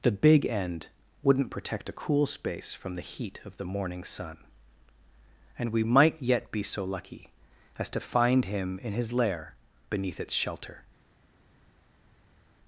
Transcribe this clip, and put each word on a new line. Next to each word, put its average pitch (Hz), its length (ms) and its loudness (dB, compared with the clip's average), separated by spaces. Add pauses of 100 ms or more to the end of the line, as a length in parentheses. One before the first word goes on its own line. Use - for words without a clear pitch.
The 123 80 6
big 151 360 6
end 90 400 -2 (340)
wouldn't 135 300 4
protect - 360 -6
a 98 60 -8
cool 143 320 0
space - 480 -6
from 92 220 -8
the 87 80 -8
heat - 420 -10
of 95 120 -14
the 101 80 -8
morning 90 380 -4
sun, 80 340 -6 (1200)
and 120 120 -2
we 113 120 2
might 139 360 6
yet 120 320 0
be 104 120 -2
so - 200 -2
lucky 95 460 -8 (480)
as 101 140 -2
to - 80 -4
find 123 460 2
him 95 360 -4
in 113 120 -4
his 117 200 -2
lair 101 420 0 (360)
beneath 95 280 -2
its - 140 -4
shelter. - 520 -6 (1800)